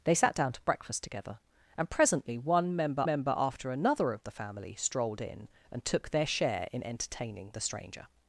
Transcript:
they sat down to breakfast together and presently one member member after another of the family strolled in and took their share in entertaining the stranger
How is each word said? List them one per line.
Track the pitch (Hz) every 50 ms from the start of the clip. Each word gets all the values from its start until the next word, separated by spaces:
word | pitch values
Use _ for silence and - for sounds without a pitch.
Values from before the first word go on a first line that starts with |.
| _
they | - 170
sat | - - 247 -
down | - 143 131 120
to | -
breakfast | - - - - - - - - -
together | - - 104 - - 101 - _ _ _ _ _ _ -
and | - 170 -
presently | - - 311 - 185 139 - - 120
one | 120 123 151 175 175 175 180 180
member | 170 156 147 135 139 135
member | 160 151 143 131 139 -
after | - 135 135 - - - 131
another | 127 135 170 254 294 - 185 127
of | 107 104 _
the | 107
family | - - 110 104 101 101 98 90 101
strolled | - - - - 135 117 113 107 107
in | 117 - - - - - _ _ _ _
and | - 120 -
took | - - - - -
their | - 151 151
share | - - - 175 131 104 90 87 -
in | - 127 -
entertaining | 113 120 117 - - - - 120 113 104 95 95 101
the | - 110
stranger | - - - 107 - 101 - - - - _ _ _